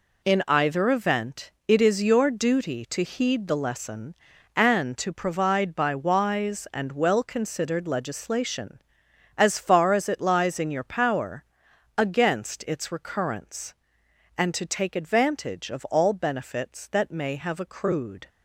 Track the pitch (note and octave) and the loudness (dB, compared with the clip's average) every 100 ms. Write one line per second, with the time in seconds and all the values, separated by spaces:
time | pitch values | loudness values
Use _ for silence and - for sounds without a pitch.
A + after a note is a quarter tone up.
0 | _ _ F#3+ F#3+ - D3 D3+ E3+ G#3 C4 | _ _ 2 2 4 2 4 2 2 2
1 | F3+ B2+ A2+ - - _ - G#3+ A3 G3 | 2 0 -2 -10 -18 _ 2 6 6 4
2 | G#3 A3+ C#4 A3+ A#3 C4 G3+ A#2+ A#2 - | 4 4 4 2 2 2 0 -8 -6 -4
3 | F3 - B3+ B3+ F#3 D3 C3+ A#2+ - G#2+ | -4 -2 0 0 0 -2 0 -4 -8 -10
4 | A#2 - _ _ _ - A3+ A3 C3 B2+ | -10 -14 _ _ _ 2 4 4 0 -4
5 | G3+ E3 F#3+ E3+ F#3+ G3 G3 D#3+ D3 C#3 | -8 -4 -4 0 2 2 0 0 -2 0
6 | E3 F#3 G3+ G#3 G#3 G#3 - - C3+ C#3 | 2 2 2 -2 -4 -6 -10 -8 -6 0
7 | E3 G#3 B3 A#3+ A3 - D#3 E3 F3 D3 | 2 2 0 -6 -6 -4 -2 -2 -2 -4
8 | C#3+ C#3 - A#3 A#3+ - G#2+ - _ _ | -4 -12 -4 -4 -2 -6 -10 -16 _ _
9 | _ _ _ - G#3 - - F3+ F3 G3+ | _ _ _ 2 2 2 6 6 6 2
10 | G3+ F#3+ F3+ F3+ F3+ E3+ D#3 C#3 - - | 0 -2 2 2 2 -2 -4 -4 -6 0
11 | B3 G3 G2+ A2+ _ _ _ _ _ - | 0 0 -2 -8 _ _ _ _ _ -2
12 | G#3 F#3 A#3 A#2+ G#2+ - - D#3 - E3+ | 0 2 2 0 -6 -10 -8 -6 -6 -10
13 | - - E3+ G#2+ - - - _ _ _ | -6 -4 -2 -4 -8 -14 -16 _ _ _
14 | _ _ _ - F3+ - F3 - F#3+ F#3 | _ _ _ -2 -2 -2 -6 -4 -2 -4
15 | D#3 A3+ C#4 D4+ B2 F#2 - C3 - D#3 | 0 2 2 0 -8 -8 -8 -10 0 4
16 | F#3 G3 D#3 C3+ - A#2+ C3 - - G3+ | 4 2 -2 -4 -6 -8 -8 -12 -4 -2
17 | G3+ E3 C#3 C#3 F3 E3 F3+ - F#3+ F3 | -2 -4 -6 -4 -6 -6 -8 -4 -2 -2
18 | A#2 G2 - _ | -4 -12 -18 _